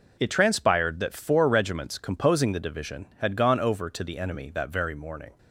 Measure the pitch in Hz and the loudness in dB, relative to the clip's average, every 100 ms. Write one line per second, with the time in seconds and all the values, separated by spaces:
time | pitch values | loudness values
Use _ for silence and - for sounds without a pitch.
0 | _ _ 123 - 208 214 104 87 82 82 | _ _ 0 4 2 4 4 4 2 -2
1 | 95 - - 151 156 113 98 82 69 - | -6 -6 0 4 6 4 2 -4 -6 -10
2 | - 92 147 165 123 90 82 78 76 - | -6 2 2 4 2 0 -4 -8 -8 -10
3 | - _ 107 98 120 127 117 101 85 - | -14 _ -4 2 2 4 2 0 -6 -6
4 | 85 78 92 78 69 80 69 90 85 73 | -8 -4 -6 -6 -6 -6 -4 -2 -4 -6
5 | 76 78 - - _ | -10 -12 -14 -20 _